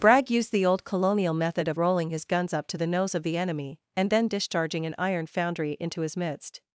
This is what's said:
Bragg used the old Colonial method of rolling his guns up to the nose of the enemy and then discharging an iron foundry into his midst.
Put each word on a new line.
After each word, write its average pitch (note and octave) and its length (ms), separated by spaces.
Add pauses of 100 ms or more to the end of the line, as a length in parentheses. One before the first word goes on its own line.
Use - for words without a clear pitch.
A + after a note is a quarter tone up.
Bragg B3 300
used A#3 200
the G3 140
old F#3 180
Colonial F#3 520
method E3 320
of D#3 120
rolling E3+ 360
his D#3+ 120
guns F3+ 300
up D3+ 140
to - 100
the E3 80
nose F#3 300
of D#3+ 80
the E3 120
enemy D3+ 440 (160)
and F#3+ 160
then A3+ 160
discharging E3 580
an D#3+ 140
iron F3+ 260
foundry E3+ 540
into E3+ 220
his D#3+ 140
midst. - 460 (160)